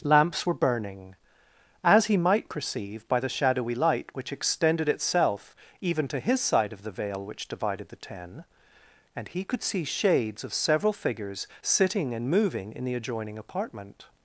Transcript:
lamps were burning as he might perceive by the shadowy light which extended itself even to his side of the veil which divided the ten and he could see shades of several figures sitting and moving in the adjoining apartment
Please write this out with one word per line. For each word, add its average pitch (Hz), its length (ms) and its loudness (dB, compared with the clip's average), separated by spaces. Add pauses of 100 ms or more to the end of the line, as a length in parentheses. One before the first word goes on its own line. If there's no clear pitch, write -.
lamps 151 440 4
were 170 80 2
burning 101 600 -2 (680)
as 202 240 6
he 208 100 2
might 180 320 2
perceive 107 600 -8
by 127 100 4
the 127 100 -2
shadowy 123 460 2
light 139 380 0
which - 180 -8
extended 160 580 0
itself 143 680 0 (260)
even 156 280 0
to 139 100 -4
his 240 220 0
side 110 320 2
of 98 100 -12
the 107 80 -6
veil 98 340 -4
which - 240 -12
divided 101 400 -4
the - 80 -14
ten 92 480 -14 (720)
and 110 120 -8
he 185 140 -6
could - 200 -4
see 175 220 -2
shades 131 600 0
of 113 80 -10
several 165 400 2
figures 104 540 -4 (160)
sitting 175 520 2
and 120 160 -2
moving 127 440 0
in 127 100 -6
the 127 100 -2
adjoining 113 440 -6
apartment 107 680 -10 (200)